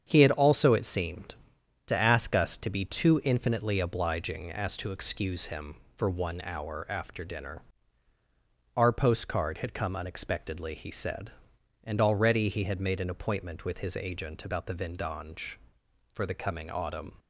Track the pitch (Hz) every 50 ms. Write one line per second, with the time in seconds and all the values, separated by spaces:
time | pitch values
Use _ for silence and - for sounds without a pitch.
0 | _ - - 151 143 135 - - 139 147 147 - - 139 113 104 113 - - 101
1 | 87 82 82 92 - - - - - _ _ _ _ _ _ _ _ - - 82
2 | 107 113 120 113 - - - 95 85 - - - - 107 98 98 98 - - -
3 | - 165 160 151 - 139 123 123 - 123 117 101 107 107 101 95 90 87 - 87
4 | 87 82 80 85 - - - - 82 87 87 104 101 98 - - - 107 95 -
5 | - - - - 101 92 92 87 - - 85 76 76 73 73 - - - _ -
6 | 107 98 92 90 87 85 85 90 - 90 85 78 76 80 78 78 - - 101 90
7 | 82 - - - 85 85 85 76 67 69 78 - - - _ _ _ _ _ _
8 | _ _ _ _ _ _ _ _ _ _ _ _ _ _ _ 123 120 120 117 -
9 | 135 123 117 - - - - 101 80 78 80 - - 123 - - - 92 92 92
10 | 87 90 - - - - 87 - - - 78 76 80 80 78 - - - - -
11 | - 82 - - - 113 - - - _ _ _ _ _ _ _ _ 113 107 104
12 | 110 107 107 98 110 113 113 113 107 101 - 110 98 92 98 90 95 95 95 92
13 | 92 90 87 - - - 104 95 - 87 82 - - 92 87 - - 92 - -
14 | 90 92 87 - 82 78 78 - - 101 98 85 - - 90 87 92 82 85 87
15 | 85 80 78 78 76 78 80 - - - - - - - _ _ _ _ _ _
16 | _ _ _ - 104 90 92 - - 101 85 80 80 80 - 90 87 78 78 78
17 | 76 - - - _